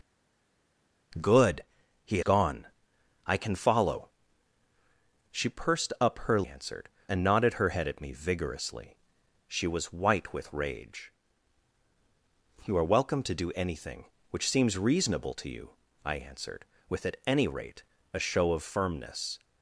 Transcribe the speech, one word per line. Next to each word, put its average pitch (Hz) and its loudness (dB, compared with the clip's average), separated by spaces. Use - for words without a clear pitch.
Good! 101 6
he 98 0
gone. 87 2
I - 2
can 202 -2
follow." 110 2
She - -4
pursed - -2
up 120 2
her 107 2
answered - -8
and 95 0
nodded 110 4
her 95 2
head 85 0
at 71 -6
me 71 -10
vigorously. 71 -6
She - -2
was 82 -4
white 92 2
with - -8
rage. 69 -8
"You 101 0
are 82 4
welcome 127 2
to 85 -4
do 85 -4
anything 87 -6
which - -2
seems 120 4
reasonable 98 0
to - -10
you," 58 -12
I 73 -2
answered, 64 -12
with - -4
at - -4
any 135 2
rate 64 -8
a 113 -6
show 87 2
of 80 0
firmness. - -4